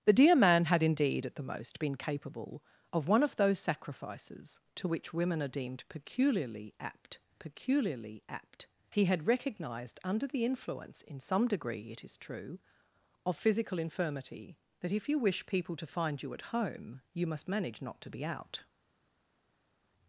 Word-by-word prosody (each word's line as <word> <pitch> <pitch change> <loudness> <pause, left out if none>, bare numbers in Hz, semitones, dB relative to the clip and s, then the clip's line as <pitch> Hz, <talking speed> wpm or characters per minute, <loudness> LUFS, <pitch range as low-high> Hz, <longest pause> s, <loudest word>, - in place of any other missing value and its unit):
The 210 - +10
dear 300 - +10
man 175 - +8
had 170 0 +5
indeed, 155 -3 +3
at - - -11
the 145 - -6
most, 120 -2 -7
been 145 -3 -1
capable 145 +1 -6 0.3
of 165 -3 0
one 215 +5 +7
of 295 - +2
those 200 -2 +4
sacrifices 150 -4 -5
to - - -3
which 165 0 -3
women 170 -2 +1
are 140 -1 -5
deemed 130 -2 -5
peculiarly 145 - -1
apt - - -9 0.2
peculiarly 145 - -2
apt: - - -11 0.2
he 205 - +4
had 180 -4 +1
recognised 165 - -1
under 210 +8 0
the 260 -3 -1
influence, 255 +2 -4
in 140 -3 -12
some 190 - +3
degree, 120 - -3
it 115 - -11
is - - -10
true, - - -9 0.7
of 180 -3 -1
physical 220 -4 +2
infirmity 160 0 -4 0.2
that 180 +1 -3
if 210 +5 -1
you 295 0 +2
wish 200 -6 +2
people 180 -3 -2
to 160 - -7
find 155 -3 -2
you - - -6
at - - -11
home 170 - -4
you 175 -1 -1
must 155 0 -5
manage 185 - -2
not - - -9
to - - -11
be - - -8
out. - - -6
170 Hz, 165 wpm, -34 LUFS, 145-205 Hz, 0.7 s, The